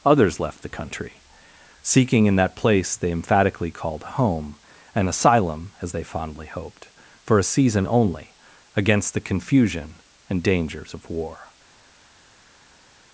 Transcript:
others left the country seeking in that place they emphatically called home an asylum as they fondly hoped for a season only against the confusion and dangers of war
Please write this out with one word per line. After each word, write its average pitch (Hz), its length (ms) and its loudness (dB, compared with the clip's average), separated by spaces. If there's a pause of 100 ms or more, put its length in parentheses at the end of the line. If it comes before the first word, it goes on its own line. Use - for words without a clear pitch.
others 127 340 4
left 76 240 -8
the - 60 -12
country - 540 -12 (580)
seeking 123 440 4
in 98 100 4
that 92 200 2
place 101 420 2
they 87 140 -2
emphatically 90 580 0
called 78 320 -8
home 80 560 -4 (380)
an 98 120 0
asylum 90 720 0
as 87 140 -10
they 82 140 -8
fondly 80 420 -10
hoped - 440 -16 (320)
for 110 160 4
a 95 40 2
season 104 440 2
only 98 480 -2 (400)
against 104 400 0
the 107 60 -2
confusion 87 800 0 (280)
and 90 140 -4
dangers 80 500 -2
of - 180 -18
war 80 440 -10 (1600)